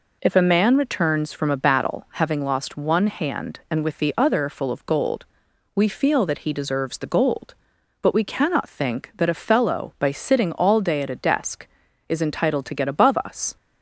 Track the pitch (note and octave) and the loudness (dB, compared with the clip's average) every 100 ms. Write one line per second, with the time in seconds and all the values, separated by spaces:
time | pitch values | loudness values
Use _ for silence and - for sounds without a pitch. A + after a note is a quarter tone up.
0 | _ _ G3 F#3+ F3+ F3 G#3+ C4+ C#4 - | _ _ 2 4 4 4 4 2 0 0
1 | E3 D#3 D3+ - D3+ C#3 C#3+ C3+ - - | 0 0 -2 -2 -2 2 2 2 0 -6
2 | - - D#3+ D3+ C#3 C3+ - - D3 E3 | -12 -4 -2 0 -2 -2 -4 -6 0 2
3 | G#3 - D3 G#2 E2 - _ D#3 D3+ - | 2 -2 -6 -4 -8 -12 _ -2 -2 -2
4 | D3 - D4 F#3+ C#3+ - C3+ C3 - D#3 | -2 0 0 0 -4 -4 -4 -4 -2 -2
5 | D#2+ - - _ _ _ _ - G#3 - | 0 -4 -10 _ _ _ _ 0 0 0
6 | C#4 D4 E3+ C#3+ D#3 C#3+ C#3 C3+ C3 - | 0 2 0 -2 -4 -4 -4 -4 -4 -8
7 | C#3+ F3 C4 - - - _ _ _ _ | -2 0 0 -2 -8 -20 _ _ _ _
8 | F#3 G3 G#3 - D#4 F#4 - - C3+ A#2 | 0 0 -2 -2 0 0 -4 -6 -4 -4
9 | - - E3 E3+ - A3+ G#3+ G2 B2 _ | -10 -2 -2 -2 2 2 4 -2 -6 _
10 | C#3+ C#3 - C4 F3+ - F#3 A3 F3+ D3+ | -2 -2 0 2 2 2 2 2 2 -2
11 | C#3 C#3+ E3+ - - - - _ _ _ | -4 -2 0 0 -2 -12 -18 _ _ _
12 | _ D#3+ D#3 - D#3+ D3 - C#3 C3+ D3 | _ -2 -2 0 0 0 -4 -4 -4 4
13 | B3 G#3+ - - - - _ _ | 4 4 -6 -8 -10 -10 _ _